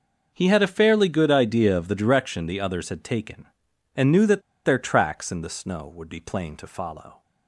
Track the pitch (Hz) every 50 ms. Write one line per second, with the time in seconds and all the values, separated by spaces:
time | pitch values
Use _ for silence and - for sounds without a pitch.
0 | _ _ _ _ _ _ _ - 180 185 208 208 202 185 - - 214 220 220 214
1 | 202 190 143 156 156 147 143 139 123 107 110 117 110 104 92 87 82 90 104 98
2 | 107 113 135 131 - - - 87 82 80 92 98 98 95 92 87 82 - 95 80
3 | _ - 127 113 107 - - - - _ _ _ _ _ _ _ _ _ _ 139
4 | 131 135 156 190 220 208 202 196 _ _ _ _ _ - 135 123 - - - 123
5 | 95 78 78 _ - - - 85 80 85 - - - 92 90 80 71 73 80 87
6 | 82 82 85 82 _ - - 98 90 78 73 - - - - - 90 82 78 -
7 | - - - _ _ _ _ _ _